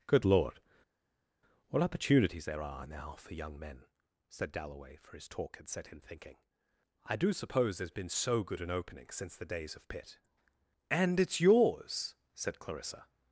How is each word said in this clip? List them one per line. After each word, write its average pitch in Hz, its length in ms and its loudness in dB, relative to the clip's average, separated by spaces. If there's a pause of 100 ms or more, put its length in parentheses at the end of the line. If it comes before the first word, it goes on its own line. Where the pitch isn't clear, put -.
"Good 131 180 6
Lord, 92 340 4 (1080)
what 139 140 0
opportunities 120 640 4
there 76 180 -6
are 69 240 -8
now 73 300 -12
for - 180 -16
young 78 260 -8
men!" 71 260 -12 (420)
said - 240 -6
Dalloway, 71 460 -10
for - 180 -20
his 73 120 -16
talk - 300 -8
had 78 100 -20
set - 200 -10
him 78 120 -16
thinking. 78 360 -16 (720)
"I 117 100 -2
do 180 160 2
suppose 117 460 0
there's 90 120 -6
been 92 200 -8
so 117 340 0
good 87 180 -6
an 87 80 -6
opening 87 400 -6
since - 260 -10
the 90 100 -12
days 82 300 -6
of - 120 -20
Pitt." - 300 -14 (720)
"And 180 300 2
it's - 200 2
yours!" 190 760 4 (180)
said - 260 -6
Clarissa. - 460 -10 (260)